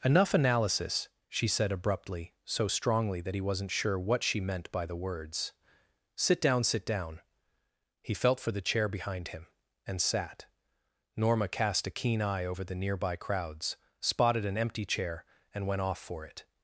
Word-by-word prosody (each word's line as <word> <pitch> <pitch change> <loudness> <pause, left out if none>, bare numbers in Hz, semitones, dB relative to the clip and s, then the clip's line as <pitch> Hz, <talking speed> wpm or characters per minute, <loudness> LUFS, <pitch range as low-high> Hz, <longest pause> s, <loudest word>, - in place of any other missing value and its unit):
"Enough 180 +10 +6
analysis," 120 - +3 0.2
she 115 - +1
said 105 -1 +3
abruptly, 90 -2 -3
so - - 0
strongly 110 -6 +1
that 95 +2 -5
he 100 - -2
wasn't 100 0 -2
sure 100 -3 +1
what 120 +7 +1
she 105 - +3
meant 95 -3 -5
by 90 -2 -2
the 85 0 -7
words. 85 -3 -4 0.6
"Sit 180 - +4
down 130 -5 +4
sit 110 -4 +2
down." 90 -7 -3 0.8
He - - -3
felt 125 +1 +3
for 115 - -2
the 100 -1 -4
chair 105 +3 +2
behind 95 -2 -5
him 80 +1 -11 0.4
and 95 -3 -1
sat. 85 - 0 0.7
Norma 110 -3 +3
cast - - +1
a - - -4
keen 115 -3 0
eye 100 -3 -1
over 90 +1 -4
the 95 0 -7
nearby 95 -2 -2
crowds, 85 -6 -3 0.2
spotted 120 -3 +3
an 100 0 -2
empty 115 -2 -1
chair 85 -3 -2 0.3
and 100 -1 -4
went 100 -1 0
off 95 -2 -1
for 80 -1 -9
it. 75 - -15
100 Hz, 175 wpm, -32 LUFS, 90-110 Hz, 0.8 s, Enough